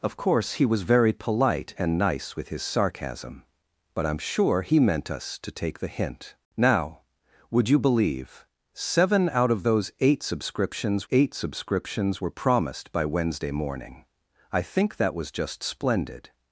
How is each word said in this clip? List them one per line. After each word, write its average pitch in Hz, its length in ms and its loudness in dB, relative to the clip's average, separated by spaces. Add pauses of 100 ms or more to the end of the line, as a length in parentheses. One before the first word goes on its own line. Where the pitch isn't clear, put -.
Of - 140 -4
course 135 360 0
he 143 120 2
was 110 160 0
very 113 320 4
polite 110 640 -2
and 85 200 0
nice 87 380 -2
with - 140 -8
his 76 140 -8
sarcasm, 65 840 -4 (500)
but 80 120 -2
I'm 78 120 0
sure 117 440 0
he 151 180 2
meant 87 300 2
us - 300 -8
to - 120 -10
take - 280 -6
the 92 80 -4
hint. - 480 -6 (200)
Now, 104 440 2 (520)
would 113 160 4
you 143 100 6
believe, 107 680 0 (280)
seven 185 560 2
out 123 220 2
of 98 120 0
those 110 360 2
eight 143 220 4
subscriptions 98 880 -2
eight 131 220 4
subscriptions 95 880 -2
were 87 100 -2
promised 107 600 -2
by 80 120 0
Wednesday 78 460 -2
morning! 69 540 -6 (460)
I 90 120 0
think 202 340 -2
that 85 180 0
was 82 160 -4
just - 320 -6
splendid!" 82 680 -4 (220)